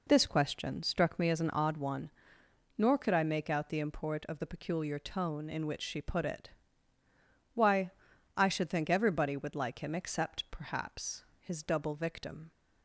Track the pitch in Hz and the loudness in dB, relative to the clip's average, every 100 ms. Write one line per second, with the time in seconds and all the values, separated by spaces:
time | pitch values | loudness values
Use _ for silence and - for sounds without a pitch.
0 | - 294 - 160 143 - 147 143 - - | 8 6 6 2 2 -2 -6 -4 -4 2
1 | 170 - 170 160 165 - 156 156 139 135 | 2 4 2 2 0 2 0 0 -4 -4
2 | 160 _ - - _ _ _ - 220 277 | -8 _ -20 -20 _ _ _ 2 4 4
3 | - 175 156 156 156 151 151 151 151 - | 4 2 2 0 0 -2 0 -2 -2 -4
4 | 156 151 - 151 160 - - 165 151 143 | -4 -4 -6 -6 -6 -8 -4 -2 -2 -4
5 | - 196 175 151 151 156 156 147 - 156 | -6 -2 -2 -2 -4 -4 -2 -4 -6 -6
6 | - 175 156 - - - _ _ _ _ | -2 -2 -2 -6 -14 -20 _ _ _ _
7 | _ _ _ _ _ - 208 196 185 _ | _ _ _ _ _ 4 6 6 0 _
8 | - - _ - 190 - 170 170 151 185 | -20 -20 _ 2 2 4 0 0 2 4
9 | 220 156 143 139 143 151 123 - 143 160 | 4 2 -2 -2 -6 -4 -4 -4 -6 -6
10 | - - 160 - - - 143 135 - - | -4 -2 -2 -4 -10 -12 -6 -6 -6 -8
11 | - - - _ - 160 - 156 151 147 | -10 -10 -16 _ -8 -8 -2 0 0 -4
12 | 165 - 151 151 160 _ _ _ | -6 -6 -12 -12 -16 _ _ _